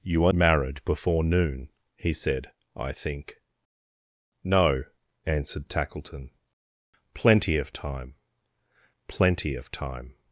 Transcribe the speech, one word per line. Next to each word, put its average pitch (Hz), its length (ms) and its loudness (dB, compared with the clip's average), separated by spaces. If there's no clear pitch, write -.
"You 82 220 2
are 92 80 6
married 80 540 4
before 82 400 0
noon?" 82 440 0
he 85 160 -2
said, 67 400 -4
"I 67 160 -6
think?" - 480 -8
"No," 87 400 2
answered 73 420 -4
Tackleton. 71 640 -6
"Plenty 104 420 4
of 69 160 -6
time. 67 400 -10
Plenty 87 480 0
of 62 160 -10
time." 65 420 -10